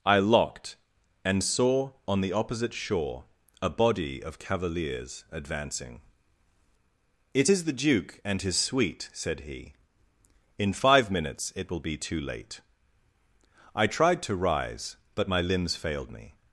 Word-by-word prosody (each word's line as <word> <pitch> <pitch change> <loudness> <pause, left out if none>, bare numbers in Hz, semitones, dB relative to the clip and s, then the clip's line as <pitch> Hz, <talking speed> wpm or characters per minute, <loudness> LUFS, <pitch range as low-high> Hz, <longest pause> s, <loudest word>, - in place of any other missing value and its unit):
I 100 +1 +7
locked, 105 +4 +3 0.5
and 95 0 +2
saw 130 +8 +3 0.2
on 100 0 +1
the 95 -2 -1
opposite 115 +1 -2
shore - - -3 0.4
a - - +1
body 110 -13 +1
of - - -11
cavaliers 85 -9 -5
advancing. 75 -5 -7 1.3
'It 135 +8 +6
is 195 -3 +5
the 155 - 0
duke 145 +4 +1
and 100 -2 -2
his 95 -3 -1
suite,' 120 - +1
said - - -5
he, 65 -4 -13 0.8
'in 100 -1 0
five 135 -2 +7
minutes 85 -5 -3
it - - -7
will - - -4
be 80 -2 -5
too 80 +1 -4
late.' 70 - -9 1.1
"I 105 0 +4
tried 165 - +3
to 105 - -2
rise, 90 0 -2 0.2
but - - -1
my 90 -1 +3
limbs 90 -1 0
failed 70 -4 -5
me. - - -17
95 Hz, 140 wpm, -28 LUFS, 80-120 Hz, 1.3 s, I